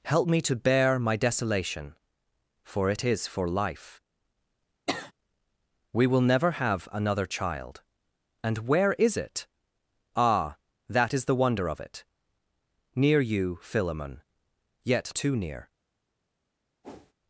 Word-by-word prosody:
Help 165 +4 +2
me 165 0 +3
to 135 - +1
bear 130 +2 +4
my 110 -2 +1
desolation, 105 - -1 0.7
for 95 -1 -1
it 105 +2 -2
is 115 -6 0
for 95 -2 -3
life. 95 +2 -4 1.9
We 120 +4 +5
will 130 0 +4
never 130 +8 +4
have 100 - -2
another 105 -2 -1
child. 60 -1 -6 0.6
And 110 -1 -1
where 165 - +3
is 225 -1 +3
it? - - -5 0.7
Ah, - - +3 0.3
that 120 -1 +2
is 135 -3 0
the 135 - +2
wonder 120 -9 +1
of - - -6
it. - - -14 0.9
Near 145 +3 +5
you, 95 -8 -2
Philemon, 75 -5 -4 0.6
yet - - -1
too 140 -1 0
near. 85 - -7
115 Hz, 120 wpm, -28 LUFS, 95-130 Hz, 1.9 s, We